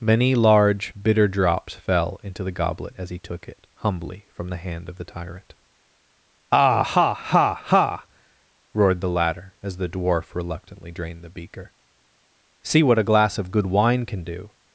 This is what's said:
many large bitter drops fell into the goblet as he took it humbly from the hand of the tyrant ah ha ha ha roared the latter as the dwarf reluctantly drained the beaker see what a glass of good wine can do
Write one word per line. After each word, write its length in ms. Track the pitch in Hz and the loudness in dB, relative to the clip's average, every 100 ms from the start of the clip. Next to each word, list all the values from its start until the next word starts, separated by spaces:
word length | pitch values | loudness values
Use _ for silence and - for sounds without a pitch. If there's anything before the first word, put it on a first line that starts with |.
many 300 | 110 113 127 | 4 4 4
large 600 | 127 110 107 104 101 - | 4 6 6 6 2 -6
bitter 320 | 101 104 107 104 | -2 0 4 2
drops 480 | 98 90 87 - | 4 2 0 -6
fell 460 | - - 90 87 92 | -10 0 0 0 -6
into 220 | 101 92 | -12 -6
the 80 | 95 | -6
goblet 420 | 87 85 90 82 - | -2 -4 -4 -10 -10
as 120 | 90 | -10
he 100 | 90 | -10
took 300 | - 90 - | -10 -12 -12
it 180 | - _ _ | -20 _ _
humbly 520 | 107 90 85 92 _ | -4 -4 -8 -12 _
from 200 | - 90 | -12 -8
the 80 | 87 | -8
hand 320 | 90 85 85 | -8 -8 -10
of 80 | 90 | -12
the 80 | - | -12
tyrant 480 | 87 90 87 _ - _ _ _ _ _ _ _ _ _ | -12 -12 -14 _ -20 _ _ _ _ _ _ _ _ _
ah 320 | 135 139 110 | 4 4 2
ha 300 | 104 180 151 | 2 2 2
ha 400 | 104 - 175 135 | 0 0 2 2
ha 520 | 87 - 190 135 87 _ _ _ _ _ _ _ | -2 2 2 2 -4 _ _ _ _ _ _ _
roared 260 | 107 98 90 | 2 2 2
the 100 | 92 | 0
latter 440 | 87 82 85 92 _ | 0 0 -2 -12 _
as 160 | 101 90 | -12 -6
the 100 | 90 | -6
dwarf 480 | 92 90 85 - 90 | -2 0 0 -2 -8
reluctantly 560 | 87 80 - 95 87 | -6 -8 -10 -18 -14
drained 320 | 85 82 85 | -10 -10 -10
the 60 | 85 | -14
beaker 420 | 90 85 - - _ _ _ _ _ _ _ _ _ | -14 -14 -16 -18 _ _ _ _ _ _ _ _ _
see 220 | - 156 | -2 2
what 140 | 143 113 | 4 4
a 60 | |
glass 340 | 104 107 107 - | 4 4 2 -2
of 140 | 92 | -2
good 160 | 107 95 | -2 0
wine 360 | 95 113 127 117 | 2 2 0 -4
can 160 | 98 | -8
do 300 | 82 85 104 _ _ | -8 -10 -12 _ _